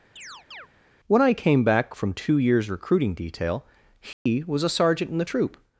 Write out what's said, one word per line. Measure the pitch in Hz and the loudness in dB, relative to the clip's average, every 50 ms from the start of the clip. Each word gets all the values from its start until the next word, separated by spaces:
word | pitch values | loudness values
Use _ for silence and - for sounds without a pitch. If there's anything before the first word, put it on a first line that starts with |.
| _ _ _ 988 - - 1077 - _ _ - 719 - _ _ _ _ _ _ _ _ | _ _ _ -20 -20 -20 -20 -20 _ _ -20 -20 -20 _ _ _ _ _ _ _ _
When | _ 202 240 | _ 2 4
I | 277 262 | 4 4
came | 233 - - 165 147 131 117 | 2 2 2 4 4 4 4
back | 113 110 113 123 - - | 4 2 2 0 -2 -8
from | - - 98 | -6 -4 -4
two | 90 - - - 151 147 | -4 -4 -2 0 2 2
years' | 127 120 120 117 107 104 | 4 4 2 2 2 -2
recruiting | 95 90 - - 175 185 143 104 87 | -8 -8 -2 0 0 0 0 -2 -4
detail | 82 85 82 - - 87 85 90 123 - _ _ _ _ _ _ _ | -4 -8 -10 -6 -4 -4 -2 -2 -4 -6 _ _ _ _ _ _ _
he | - - - _ _ 123 113 131 160 | -20 -20 -20 _ _ -2 -2 -2 -4
was | 175 147 143 | -4 -4 -2
a | 160 170 | -2 -2
sergeant | - - 175 165 165 165 170 - | 0 2 2 2 2 0 -2 -4
in | 165 165 | -4 -4
the | 170 | -4
troop. | - - 254 185 - - _ _ _ _ | -2 -2 -2 -2 -2 -4 _ _ _ _